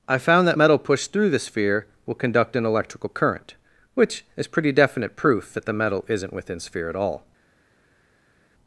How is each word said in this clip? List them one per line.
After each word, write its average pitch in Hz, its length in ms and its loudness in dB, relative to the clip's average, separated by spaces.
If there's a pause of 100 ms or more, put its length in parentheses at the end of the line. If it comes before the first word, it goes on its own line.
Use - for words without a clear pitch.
I 131 100 0
found 175 300 4
that 156 120 2
metal 151 220 6
pushed - 340 -2
through 202 160 2
the 135 100 0
sphere 104 480 -2 (180)
will 117 100 -6
conduct 117 400 0
an 117 100 -2
electrical 110 440 -4
current, - 460 -4 (400)
which - 300 0 (120)
is 151 100 -6
pretty 151 240 -2
definite 135 460 2
proof 123 360 0
that - 120 -8
the - 80 -4
metal 107 360 -2
isn't 98 240 -4
within 90 260 -10
sphere 82 300 -8
at 82 60 -8
all. 92 320 -4 (1400)